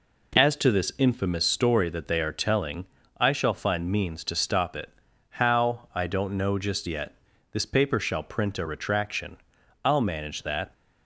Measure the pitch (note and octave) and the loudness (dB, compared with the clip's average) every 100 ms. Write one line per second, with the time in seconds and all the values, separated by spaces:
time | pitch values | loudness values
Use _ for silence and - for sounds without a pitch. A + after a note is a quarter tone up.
0 | _ _ _ A2 C#3+ D3 C3 G2+ F2 - | _ _ _ 4 4 6 4 4 0 2
1 | C3 A#2 F#2 E2+ - - A#2+ A#2 F2 E2 | 2 2 -2 0 -2 0 2 4 2 -4
2 | D#2 E2 D#2 - - G#2+ D2+ D#2 F#2+ _ | -2 0 0 -2 0 0 -2 -8 -12 _
3 | _ _ B2+ C#3+ B2 G2 G#2 E2+ F2 G#2 | _ _ 0 2 0 0 0 0 0 0
4 | F#2 D#2+ - E2+ - G2 F2 D2+ - _ | -2 -6 -6 -6 0 0 0 -6 -12 _
5 | _ _ _ - A#2+ A#2+ A#2+ A#2 - F#2 | _ _ _ -2 2 2 0 -2 -8 -4
6 | F2+ F#2+ G2 G2 G2 G2+ G2+ F#2+ F#2 D2+ | -2 -2 -2 0 0 0 -2 -4 -4 -6
7 | C#2 _ _ _ _ G#2+ - C3+ C#3 A2+ | -8 _ _ _ _ -6 0 0 2 0
8 | - E2 - - G#2 G2 E2 D2+ - G#2 | -2 -6 -4 -2 -2 -2 -6 -6 -2 -2
9 | G#2 - D#2+ E2 _ _ _ _ C3+ D3 | -2 -6 -10 -16 _ _ _ _ 0 2
10 | G#2 D#2+ D2+ - - D2 F#2+ _ _ _ | 0 -2 -6 -8 -6 -4 -6 _ _ _